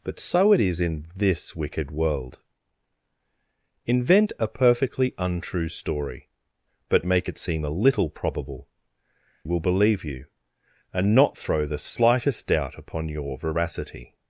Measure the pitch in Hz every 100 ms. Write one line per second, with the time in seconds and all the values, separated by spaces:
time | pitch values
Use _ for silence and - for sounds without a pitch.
0 | - - - 175 208 190 98 85 87 80
1 | 78 92 98 87 - 82 73 - 71 73
2 | 80 71 64 - _ _ _ _ _ _
3 | _ _ _ _ _ _ _ _ - 123
4 | 123 196 214 - 110 - 127 120 131 -
5 | 127 - 92 87 - 90 82 - - 73
6 | 69 64 _ _ _ _ _ _ _ 92
7 | 90 92 90 80 - 80 76 80 123 127
8 | 82 - 82 76 69 65 - _ _ _
9 | _ _ _ _ - 87 87 92 107 101
10 | 78 65 67 _ _ _ _ _ _ 92
11 | 98 113 143 - - 78 76 73 - -
12 | 117 123 - - - 82 65 - 71 82
13 | 80 76 69 67 80 78 85 - 73 71
14 | 60 _